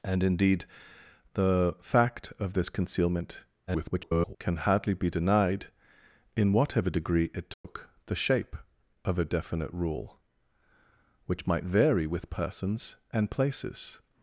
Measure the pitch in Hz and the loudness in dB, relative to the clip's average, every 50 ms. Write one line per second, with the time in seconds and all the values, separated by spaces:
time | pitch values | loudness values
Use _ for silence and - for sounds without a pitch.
0 | - 95 92 92 92 95 90 87 98 95 95 90 - - - - - - - - | -2 0 2 2 4 4 4 4 4 4 4 2 0 -12 -18 -20 -20 -20 -20 -20
1 | - - - _ _ _ _ - 95 95 92 90 90 87 82 - - - - 120 | -20 -20 -20 _ _ _ _ 0 2 4 4 4 2 2 0 -4 -8 2 4 4
2 | 117 117 - - - - - - 101 92 98 95 85 - - - 90 - - - | 4 4 0 -8 -14 -14 -8 -6 -6 -2 0 0 -2 0 -2 -4 -4 -2 2 2
3 | 87 87 87 85 85 - - - - _ _ _ _ - 92 80 - - - 87 | 2 2 2 -2 -4 -6 -14 -18 -18 _ _ _ _ -4 -4 -2 -2 -2 -4 -4
4 | - _ 82 82 85 - - _ - 90 87 85 - 104 95 104 - 104 95 - | -2 _ 0 0 0 0 -4 _ -4 -4 -2 0 2 2 2 2 2 -2 -2 0
5 | 95 87 - 85 82 95 101 107 101 90 98 98 - - _ _ _ _ _ _ | 0 -2 0 0 2 4 4 4 4 2 0 -4 -6 -14 _ _ _ _ _ _
6 | _ - _ _ _ _ _ 117 104 101 98 110 143 - - 117 90 92 80 85 | _ -20 _ _ _ _ _ 2 4 4 4 4 2 2 0 0 0 0 -2 -2
7 | 80 - 85 85 85 80 - - - _ - _ - - _ - - - _ _ | 0 2 2 2 2 0 -2 -10 -10 _ -18 _ -16 -16 _ -16 -18 -18 _ _
8 | _ - 101 - - - 135 117 - _ - - - _ _ _ _ _ _ _ | _ -6 -6 -4 0 0 0 0 0 _ -14 -16 -16 _ _ _ _ _ _ _
9 | _ 104 90 90 85 78 - 82 - - - 82 80 - - 87 87 82 78 60 | _ -2 0 0 0 0 0 -2 -2 -2 -4 -4 -4 -6 -4 -4 -4 -2 -2 -4
10 | 53 - - _ _ _ _ _ _ _ _ _ _ _ _ _ _ _ _ _ | -8 -10 -16 _ _ _ _ _ _ _ _ _ _ _ _ _ _ _ _ _
11 | _ _ _ _ _ - 90 - - - 85 80 82 90 90 104 131 156 127 90 | _ _ _ _ _ -6 -6 -4 0 -2 -2 0 -2 0 2 4 4 4 4 2
12 | 80 78 85 85 - _ - - 85 73 - - - 95 107 117 - - - _ | 0 -2 -4 -6 -6 _ -6 -6 -4 -6 -4 -6 -4 -4 -4 -4 -6 -10 -14 _
13 | _ _ - 113 107 104 - - 131 143 135 - - 107 - - - - - - | _ _ -2 -2 0 0 0 -2 -2 -2 -2 -4 -6 -6 -8 -8 -8 -8 -10 -14
14 | _ _ _ _ | _ _ _ _